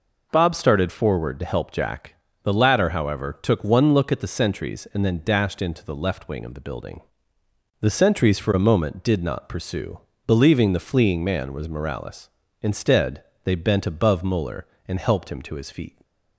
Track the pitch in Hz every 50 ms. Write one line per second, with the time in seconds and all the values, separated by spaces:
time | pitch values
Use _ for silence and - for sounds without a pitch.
0 | _ _ _ _ _ _ - 156 170 170 165 - - 127 110 95 92 85 - -
1 | 117 107 98 87 80 71 65 71 85 - - 87 71 - - - 69 53 55 -
2 | - - _ _ _ _ _ _ _ 104 101 107 123 131 135 113 92 80 85 82
3 | 76 73 73 65 67 71 73 _ - - 120 - - 101 113 123 143 151 143 139
4 | 131 - 139 - - - - - 123 104 95 - - 62 53 - - - _ 104
5 | 98 95 90 80 80 110 104 101 101 98 - - 98 87 82 - - - 76 71
6 | 82 95 90 - - - 76 60 53 60 60 - - 71 65 60 - 50 - -
7 | _ _ _ _ _ _ _ _ _ _ _ _ _ _ _ _ - 104 - -
8 | 180 208 202 - - 110 98 - - - 101 92 98 113 113 90 78 71 - 95
9 | - 123 110 92 85 82 62 - - - - 87 - - - - 50 - 90 -
10 | _ _ _ _ _ - 113 113 131 160 156 123 113 101 92 85 - - - 131
11 | 120 101 90 85 85 98 95 76 65 67 67 71 78 80 78 76 78 78 67 -
12 | - - - - - _ _ _ _ _ _ _ - 107 107 - - - 135 104
13 | 73 65 69 - _ _ _ _ _ 95 92 85 82 107 101 98 - 98 78 78
14 | 110 110 98 85 90 95 92 85 73 62 50 50 - _ _ _ _ - 92 90
15 | - - 110 90 - - 80 64 - - 78 71 69 - - - 82 - _ _
16 | _ _ _ _ _ _ _